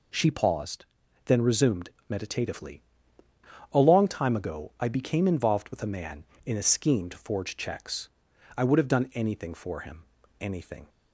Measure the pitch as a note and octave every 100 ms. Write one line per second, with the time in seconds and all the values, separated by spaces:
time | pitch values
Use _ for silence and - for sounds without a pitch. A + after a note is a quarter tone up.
0 | _ - E3 C#3+ G2+ D#2 C#2+ - - _
1 | _ _ - B2 A#2+ A2 C3+ F2+ - _
2 | _ G2+ - - A#2+ - C#2 C#2 _ _
3 | _ _ _ _ - - - C#3+ C#3+ F3+
4 | G3 - C3 A2+ F#2 D#2 D2+ _ A#2+ B2
5 | C3 D#3+ F#3+ D#3+ A#2 G#2 - - G#2+ G2
6 | E2 D2+ - _ - G#2+ - - D#3 A#2+
7 | F2 - - G2+ F#2 - - F2 - -
8 | - _ _ _ - - B2+ D3+ C3+ C3
9 | C3 B2 A2 G2+ E2+ E2 F2+ D#2+ - D#2
10 | _ _ _ _ G2+ F2+ - C#2 C#2+ _
11 | _